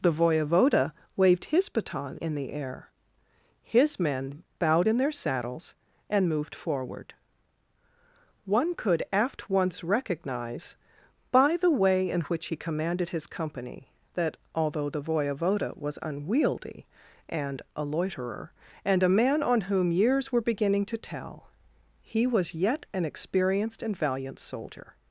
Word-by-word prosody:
The 175 Hz, -, +5 dB
Voyevoda 165 Hz, -, +4 dB, 0.2 s
waved 185 Hz, -2 st, +5 dB
his 370 Hz, +6 st, +2 dB
baton -, -, -4 dB
in 160 Hz, -2 st, -3 dB
the 140 Hz, -3 st, -5 dB
air. 135 Hz, -3 st, -7 dB, 0.7 s
His 275 Hz, +3 st, +3 dB
men 140 Hz, -1 st, -2 dB, 0.2 s
bowed 165 Hz, +4 st, +4 dB
in 225 Hz, +3 st, +4 dB
their 280 Hz, +3 st, +3 dB
saddles 130 Hz, -, -3 dB, 0.3 s
and 200 Hz, -4 st, +3 dB
moved 150 Hz, -1 st, -2 dB
forward. 130 Hz, -2 st, -5 dB, 1.3 s
One 245 Hz, -, +2 dB
could 180 Hz, -, +1 dB
aft 215 Hz, +5 st, 0 dB
once 185 Hz, -2 st, +1 dB
recognize, 165 Hz, -, -3 dB, 0.5 s
by 280 Hz, +6 st, +6 dB
the 350 Hz, 0 st, +4 dB
way 190 Hz, -, +3 dB
in 175 Hz, -, +1 dB
which 165 Hz, +1 st, -3 dB
he 165 Hz, -, -4 dB
commanded 170 Hz, +3 st, -2 dB
his 165 Hz, -3 st, -4 dB
company, 135 Hz, -5 st, -8 dB, 0.2 s
that, 170 Hz, -3 st, -1 dB, 0.2 s
although 150 Hz, -2 st, 0 dB
the 145 Hz, 0 st, -4 dB
Voyevoda 160 Hz, +5 st, 0 dB
was 145 Hz, -1 st, -5 dB
unwieldy 155 Hz, -, -1 dB, 0.4 s
and 140 Hz, -4 st, -4 dB
a 150 Hz, -, -3 dB
loiterer 145 Hz, -, -4 dB, 0.3 s
and 190 Hz, -2 st, +3 dB
a 180 Hz, -, +6 dB
man 255 Hz, +10 st, +4 dB
on 245 Hz, -5 st, +3 dB
whom 185 Hz, -2 st, +1 dB
years 260 Hz, +9 st, +3 dB
were 240 Hz, -1 st, +3 dB
beginning 200 Hz, -3 st, +1 dB
to 225 Hz, +2 st, -4 dB
tell, -, -, -10 dB, 0.5 s
he 225 Hz, +2 st, 0 dB
was 215 Hz, -10 st, +1 dB
yet 215 Hz, -, 0 dB
an 185 Hz, -3 st, -1 dB
experienced 190 Hz, +7 st, 0 dB
and 215 Hz, -4 st, -2 dB
valiant 135 Hz, -3 st, -3 dB
soldier. -, -, -9 dB
175 Hz, 140 wpm, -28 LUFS, 150-215 Hz, 1.3 s, by